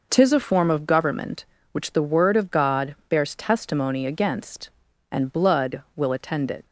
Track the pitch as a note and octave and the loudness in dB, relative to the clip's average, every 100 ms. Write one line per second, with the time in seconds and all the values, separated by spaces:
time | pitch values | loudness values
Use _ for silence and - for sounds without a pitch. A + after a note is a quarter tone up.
0 | _ - C4 C#4+ - F#3 E3+ D3+ D3+ D#3+ | _ 4 6 4 2 2 2 0 2 2
1 | D#3+ - - - - _ _ C#3+ - D#3+ | 2 -4 -8 -12 -14 _ _ -8 -2 -2
2 | D3 D#3+ F#3 G#3+ F#3+ D#3 C#3 C3+ C#3 D3 | 0 2 2 2 0 0 2 0 -4 -10
3 | _ D#3 C#3+ - - A3+ - D3 C3+ C3+ | _ -2 -2 -6 -2 -2 0 -2 -2 -2
4 | C3 D#3 G3+ A#2 - - - _ _ _ | -4 -2 -2 -2 -8 -18 -18 _ _ _
5 | _ - C3+ D#3+ F#3+ D#3 C3 C#3+ _ - | _ -4 -4 0 2 2 0 -6 _ -4
6 | C#3 C3 - D#3 C3 F2 - | -2 -2 -4 -4 -4 -6 -10